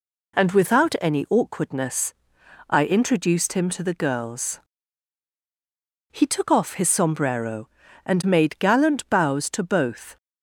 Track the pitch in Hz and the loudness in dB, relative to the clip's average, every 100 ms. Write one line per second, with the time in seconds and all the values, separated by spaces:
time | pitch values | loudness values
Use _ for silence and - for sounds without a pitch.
0 | _ _ _ - 190 196 180 240 320 - | _ _ _ 0 2 4 4 4 2 0
1 | 165 147 - 214 202 - 151 131 131 - | 0 -2 0 0 0 -6 -6 -4 -6 -6
2 | - _ _ _ - - - 147 151 202 | -8 _ _ _ -20 -20 -2 0 2 0
3 | 240 220 175 170 - 190 180 180 180 170 | 2 0 2 0 0 -2 -2 -4 -6 -2
4 | 151 123 117 117 - - _ _ _ _ | -2 -2 -6 -8 -10 -10 _ _ _ _
5 | _ _ _ _ _ _ _ _ _ _ | _ _ _ _ _ _ _ _ _ _
6 | _ - 294 - - 277 165 - 175 - | _ -2 -2 0 2 2 0 -4 -2 2
7 | 165 156 143 120 113 110 113 _ _ - | 0 0 -2 -2 -4 -8 -12 _ _ -16
8 | - 185 190 175 156 - 190 247 311 277 | -2 -2 2 2 2 0 2 4 2 0
9 | - 180 151 139 - - 180 190 127 - | 0 0 2 -2 -4 -6 -2 0 0 -4
10 | - - _ _ | -20 -20 _ _